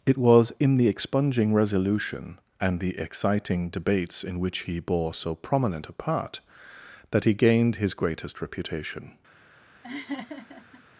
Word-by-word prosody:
It 135 0 +3
was 120 -2 +7
in 135 -2 +4
the 120 -2 +5
Expunging 120 +1 +1
Resolution 100 -1 0 0.2
and 95 -2 -1
the 90 0 -4
exciting 95 -3 -2
debates 95 0 0
in 90 -2 -7
which 90 0 -3
he 85 -2 -6
bore 85 -1 -2
so 80 -1 -4
prominent 90 - -2
a - - -16
part - - -4 0.7
that - - +1
he 110 - +4
gained 115 +1 +4
his 100 -4 -1
greatest 80 - -5
reputation. - - -8
100 Hz, 130 wpm, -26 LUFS, 90-115 Hz, 0.7 s, was